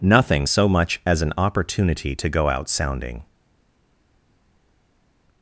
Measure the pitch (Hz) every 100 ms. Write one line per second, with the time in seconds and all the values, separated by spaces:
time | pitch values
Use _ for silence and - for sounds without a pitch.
0 | 92 117 - 73 69 - 101 90 85 -
1 | 90 82 78 85 95 101 85 - 92 76
2 | 71 67 82 80 73 64 65 - 71 65
3 | 62 58 - _ _ _ _ _ _ _
4 | _ _ _ _ _ _ _ _ _ _
5 | _ _ _ _